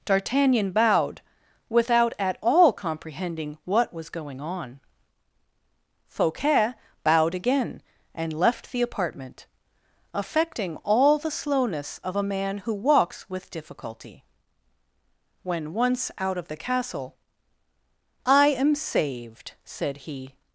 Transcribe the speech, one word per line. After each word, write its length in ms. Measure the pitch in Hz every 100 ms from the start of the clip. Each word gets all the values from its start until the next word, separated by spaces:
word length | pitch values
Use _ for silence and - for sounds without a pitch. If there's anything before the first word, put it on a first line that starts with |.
D'Artagnan 640 | - 196 196 269 277 247 196
bowed, 500 | 190 226 190 147 165 _ _ _ _ _
without 440 | 233 233 240 240 -
at 220 | 190 -
all 300 | 226 311 330
comprehending 880 | - 180 156 160 143 180 160 151 147
what 280 | - 208 240
was 160 | 165 156
going 320 | 170 147 131
on. 380 | 151 185 127 139 _ _ _ _ _ _ _ _ _ _ _ _ _
Fouquet 680 | - 170 - 294 285 214 - _ _
bowed 320 | 156 160 160
again 480 | 180 220 277 196 - _ _ _
and 180 | - 165
left 380 | 156 185 - -
the 100 | 247
apartment, 680 | 240 - 175 - 131 - - _ _ _ _ _ _
affecting 640 | - 190 311 320 - 185 156
all 420 | - 220 277 302
the 120 | 311
slowness 680 | - 294 277 247 160 - -
of 140 | 185 190
a 60 |
man 360 | 202 196 196 196
who 180 | 233
walks 540 | 202 240 285 175 - -
with 220 | 185 -
difficulty. 760 | 165 - - 120 113 113 131 _ _ _ _ _ _ _ _ _ _ _ _
When 320 | 185 170 151
once 360 | 190 247 247 - -
out 200 | 190 185
of 100 | 165
the 80 | 156
castle, 600 | - 254 240 156 135 _ _ _ _ _ _ _ _ _ _ _
"I 240 | - 277 285
am 260 | 277 285
saved!" 800 | 294 - 202 151 123 117 113 - -
said 340 | - - 151 143
he. 380 | - 135 131 _ _